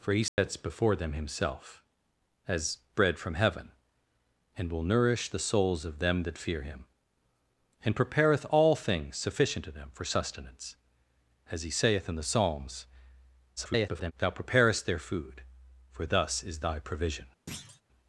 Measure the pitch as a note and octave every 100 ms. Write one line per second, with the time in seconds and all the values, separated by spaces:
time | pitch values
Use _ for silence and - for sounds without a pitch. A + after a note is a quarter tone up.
0 | - G2+ A2+ - F#2 - - - A2+ F#2
1 | E2 D2+ D2+ - E2 C2 - - _ _
2 | _ _ _ _ - F2 D2+ - _ -
3 | F#2+ E2 F#2 D#2+ G#2+ - - _ _ _
4 | _ _ _ _ _ - E2+ E2 E2 A#2
5 | A#2+ A#2 - F#2+ - G#2+ F#2+ F2 E2 D#2
6 | F2+ F2+ E2 D2+ - D#2+ C#2+ C2+ B1+ _
7 | _ _ _ _ _ _ _ _ A#2 G#2+
8 | B2 - D#3 C#3+ - D3+ D#3+ D3+ - F2
9 | C#2+ - G2+ - C#3 - D#2+ C#2+ C#2+ -
10 | - G2+ - - C2 - - - _ _
11 | _ _ _ _ - E2+ D#2+ - A#2+ G2+
12 | - D#2+ D#2 A#2+ F#2 D2+ C#2 - - -
13 | - - - _ _ - - A#2+ G#2 -
14 | F2 - F#2 - - B2+ A#2 G2+ - E2
15 | - F2+ C#2+ - - - - - _ -
16 | D#2+ G2 D#2 - G2 D#2+ E2 D#2 - D#2+
17 | E2+ D2 - _ - - - - _ _